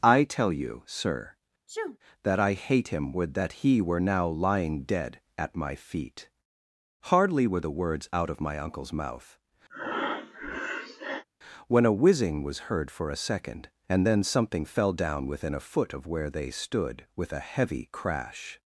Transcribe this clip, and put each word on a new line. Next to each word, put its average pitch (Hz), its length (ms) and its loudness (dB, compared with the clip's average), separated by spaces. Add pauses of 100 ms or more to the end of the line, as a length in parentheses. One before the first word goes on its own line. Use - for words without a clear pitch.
"I 120 200 8
tell 117 280 2
you, 62 360 -4
sir, - 480 -4 (840)
that 95 180 2
I 101 140 2
hate 127 360 0
him 73 240 -2
would 82 200 -2
that - 300 -4
he 131 180 6
were 85 180 0
now 92 280 2
lying 82 560 0
dead 82 360 -4 (200)
at - 160 -6
my 73 180 -4
feet!" - 560 -10 (760)
Hardly 180 420 4
were 92 140 0
the 80 100 -2
words 80 420 -2
out 85 160 0
of 76 100 -6
my 76 200 -4
uncle's 76 340 -8
mouth, 69 460 -8 (2250)
when 120 160 8
a 110 80 6
whizzing 104 500 4
was 71 240 -6
heard 78 240 -2
for 80 180 -6
a 71 80 -4
second, - 520 -6 (200)
and 92 160 6
then 104 200 6
something 101 400 0
fell 101 260 0
down 76 360 -2
within 73 280 -4
a 69 60 -6
foot - 320 -2
of 71 140 -10
where 78 220 -4
they 69 220 -6
stood, 73 640 -4
with 90 160 -4
a 71 80 -6
heavy 78 540 -4
crash. - 680 -6 (180)